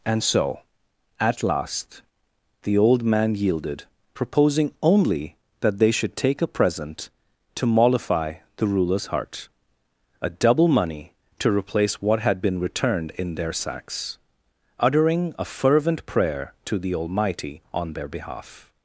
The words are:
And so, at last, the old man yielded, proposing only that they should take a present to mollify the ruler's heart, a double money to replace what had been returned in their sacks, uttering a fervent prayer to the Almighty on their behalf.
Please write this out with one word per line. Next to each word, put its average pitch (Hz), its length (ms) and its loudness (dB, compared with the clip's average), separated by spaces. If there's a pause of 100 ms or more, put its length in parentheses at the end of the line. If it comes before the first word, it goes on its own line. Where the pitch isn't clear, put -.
And 110 180 0
so, 69 380 0 (580)
at 113 240 0
last, - 580 -4 (640)
the 101 140 0
old 117 260 4
man 110 320 0
yielded, 80 480 -2 (300)
proposing 147 680 0
only 131 560 2 (220)
that 101 180 0
they 110 140 4
should - 240 -4
take 135 260 -2
a 165 60 0
present 82 640 -2 (420)
to - 140 -2
mollify 113 680 2 (220)
the 113 80 0
ruler's 95 420 0
heart, - 420 -8 (680)
a - 100 -4
double 123 380 4
money 82 460 0 (240)
to 120 140 2
replace 101 500 0
what 107 180 2
had 101 220 0
been 92 180 0
returned 90 520 -2
in 90 240 -6
their 82 180 -4
sacks, - 640 -10 (640)
uttering 160 580 2
a 90 60 -6
fervent 147 600 0
prayer 76 480 -2 (100)
to 104 140 -4
the 90 180 -2
Almighty 85 680 -4 (120)
on 85 180 -4
their 76 160 -8
behalf. - 640 -12 (120)